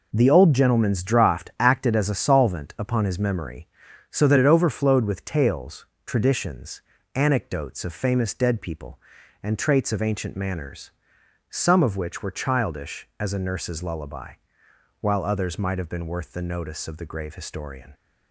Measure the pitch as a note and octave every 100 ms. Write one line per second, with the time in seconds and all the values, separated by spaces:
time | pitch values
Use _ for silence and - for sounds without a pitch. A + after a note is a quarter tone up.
0 | _ G#2+ B2 D#3+ F#3+ B2+ C3 A#2 G#2+ F#2+
1 | F2+ A#2 G#2 E2+ - - B2 C3 B2+ A2
2 | G2 G2 - C3+ A#2 F2 C#2+ - G#2 A#2
3 | G2+ F2 G2+ F#2 C#2 B1 - _ - -
4 | _ - C#3+ C#3 C3 E3 E3+ - C#3 C3
5 | G#2+ F#2+ - D3+ B2 D#2 C2 - - _
6 | - B2 A#2+ C3+ - B1+ C2+ - _ _
7 | _ C3 D3 C3 _ F2 C#2 - F2+ -
8 | B2+ B2+ A2+ - B2 A#2 - D#2 B1 -
9 | _ - _ _ G#2 G#2+ - C#3 - G2+
10 | A2 G#2 E2 - G2 F2 C#2 - - _
11 | _ _ _ _ _ - - F#3 C3 F#2+
12 | F2 - G2+ - - B2+ G2+ D2 C#2+ -
13 | - _ G#2 G2 F#2 F#2 - E2 F2 D#2+
14 | D2 C#2+ A#1 - _ _ _ _ _ _
15 | G#2 G2+ E2+ G2 F2+ E2+ F#2+ F#2 F2 F2
16 | E2+ F2 D#2+ F2+ F2 F2 D#2 D#2 - D#2
17 | D#2+ D#2+ D2+ D#2+ - D#2+ D2 C2+ C2 -
18 | _ _ _